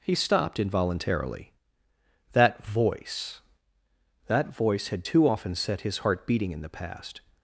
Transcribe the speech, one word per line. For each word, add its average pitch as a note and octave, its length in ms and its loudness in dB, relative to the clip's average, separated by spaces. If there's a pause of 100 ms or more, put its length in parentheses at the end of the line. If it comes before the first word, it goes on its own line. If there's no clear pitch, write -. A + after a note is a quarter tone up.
He F#3 140 0
stopped F3 440 0
involuntarily. F2 920 -2 (760)
That A#2+ 340 4
voice... - 760 -2 (840)
that B2+ 220 0
voice G#2 400 0
had F#2 180 -6
too D#3+ 240 6
often G#2+ 320 2
set G2 260 -4
his G2+ 180 -4
heart G2 280 0
beating G#2 240 0
in D2+ 100 -6
the D#2 80 -10
past... - 520 -12 (240)